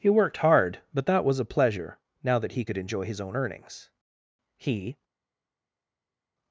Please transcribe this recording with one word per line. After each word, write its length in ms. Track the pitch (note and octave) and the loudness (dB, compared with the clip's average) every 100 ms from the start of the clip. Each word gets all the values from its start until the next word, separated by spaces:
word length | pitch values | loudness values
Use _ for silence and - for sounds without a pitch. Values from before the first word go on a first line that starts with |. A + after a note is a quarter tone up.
He 80 | G3+ | 4
worked 280 | G#3+ F#3 - | 4 2 2
hard, 420 | D#3+ D3 F#2 - _ | 4 6 4 -4 _
but 100 | C#3 | -4
that 180 | C3+ F#3 | 0 2
was 160 | D3 C3+ | 2 0
a 60 | |
pleasure, 540 | A#2 - B2+ G2 E2 - _ _ | -2 2 2 0 -10 -14 _ _
now 160 | B2+ B2 | 0 0
that 140 | G#2+ | 0
he 120 | - | -6
could 140 | A2+ F#2+ | -4 -6
enjoy 260 | F#2 G#2 | -4 -4
his 160 | F#2+ G2+ | -4 -6
own 160 | F#2+ | -6
earnings. 560 | A#2+ A#2+ - - - - _ _ _ _ _ _ _ | -4 -6 -8 -16 -20 -20 _ _ _ _ _ _ _
He 400 | D3+ G#2+ F#2+ - _ _ _ _ _ _ _ _ _ _ _ _ _ _ _ | -4 -4 -4 -12 _ _ _ _ _ _ _ _ _ _ _ _ _ _ _